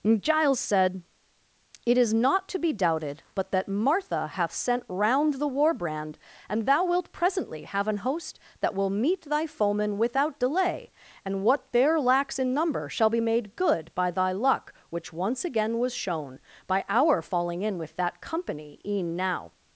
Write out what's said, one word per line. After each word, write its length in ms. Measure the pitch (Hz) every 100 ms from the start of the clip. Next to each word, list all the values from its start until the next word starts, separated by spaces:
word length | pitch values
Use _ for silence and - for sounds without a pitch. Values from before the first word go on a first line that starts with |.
| 208 226
Giles 400 | - 311 302 262
said: 440 | - 196 185 180 - _ _ _ _ _ _ -
"It 100 | -
is 160 | 247 233
not 360 | 226 247 262 -
to 80 | 349
be 160 | 320
doubted 480 | 220 175 160 151 147 _
but 160 | - 190
that 160 | 185 -
Martha 600 | 196 233 359 - 160 151
hath 240 | - 180
sent 320 | - - 240 -
round 480 | 180 214 262 311
the 120 | 269 294
war 280 | 262 302
brand, 420 | 262 170 156 156 156 - - -
and 160 | 226
thou 200 | 220 294
wilt 260 | 359 359 -
presently 520 | - 349 - 233 156
have 220 | 156 196 202
an 100 | 208
host 420 | 214 320 - - - _
that 120 | -
will 160 | 190 196
meet 320 | 202 262 370
thy 240 | 285 294
foemen 540 | 320 - 208 208 214 202
without 400 | 233 269 302 -
delay; 520 | 254 320 294 135 - _ - -
and 200 | 196 196
what 280 | 202 269 _
there 280 | 240 277 320
lacks 400 | 247 262 277 -
in 120 | 262
number 380 | 262 339 165 143
shall 220 | - 220
be 100 | 226
made 340 | 226 233 202
good 360 | - 359 180 156
by 160 | - 180
thy 220 | 180 185
luck, 420 | 190 262 190 - - _
which 240 | 170 -
once 320 | 160 190 254
again 320 | 349 226 214 233
was 160 | 247
shown 460 | - - 160 139 127 _ -
by 180 | - 190 -
our 320 | 214 320 185
falling 400 | - 175 175 175
in 160 | 208 185
with 180 | 160
that 260 | - 180 -
company 580 | - 330 359 151 151 147
e'en 320 | - 202 170
now." 360 | 170 185 156 82 _ _